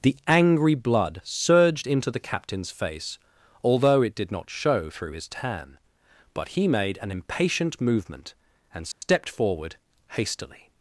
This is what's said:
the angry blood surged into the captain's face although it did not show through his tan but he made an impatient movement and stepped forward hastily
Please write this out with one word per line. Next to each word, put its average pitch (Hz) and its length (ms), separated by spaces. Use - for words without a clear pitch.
the 135 160
angry 160 480
blood 107 480
surged 170 640
into 135 260
the 120 80
captain's - 520
face - 480
although 131 380
it 113 140
did 101 160
not 90 180
show 104 400
through 78 240
his 82 140
tan 73 500
but - 160
he 196 180
made 101 340
an 101 100
impatient 160 720
movement 107 540
and 85 120
stepped - 420
forward 85 480
hastily - 680